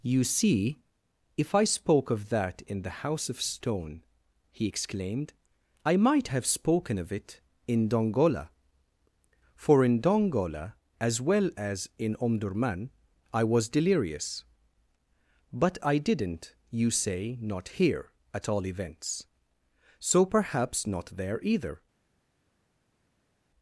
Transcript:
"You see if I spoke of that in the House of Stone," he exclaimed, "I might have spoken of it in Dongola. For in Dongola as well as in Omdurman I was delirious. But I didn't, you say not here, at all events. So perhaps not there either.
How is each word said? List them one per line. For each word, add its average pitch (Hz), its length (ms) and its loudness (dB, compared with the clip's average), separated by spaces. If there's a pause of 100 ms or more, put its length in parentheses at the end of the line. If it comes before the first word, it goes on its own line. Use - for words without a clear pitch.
"You 127 220 2
see 131 560 0 (580)
if - 160 -2
I 202 100 6
spoke 156 460 2
of 107 200 -2
that 95 340 -2
in 98 180 -6
the 92 220 -10
House 156 260 -4
of 127 100 -8
Stone," 82 640 -6 (480)
he - 140 -2
exclaimed, 101 680 -4 (520)
"I 165 100 4
might 254 340 2
have 131 160 -2
spoken 160 520 0
of 85 140 -6
it - 300 -10 (260)
in 113 200 2
Dongola. 110 640 2 (1040)
For 135 300 6
in 120 160 4
Dongola 113 720 0 (260)
as 117 220 0
well 190 340 2
as 101 320 -4 (120)
in 107 200 -2
Omdurman 110 720 -2 (420)
I 113 120 2
was 113 260 2
delirious. 151 760 0 (1080)
But 170 300 0
I 147 160 2
didn't, 117 560 -2 (140)
you 117 220 2
say 107 480 -2
not 101 300 -6
here, 123 420 0 (220)
at 104 140 -6
all 101 180 -2
events. 90 600 -8 (720)
So 185 260 4
perhaps 180 600 -2
not 90 200 -4
there 95 340 -6
either. 95 400 -2 (1800)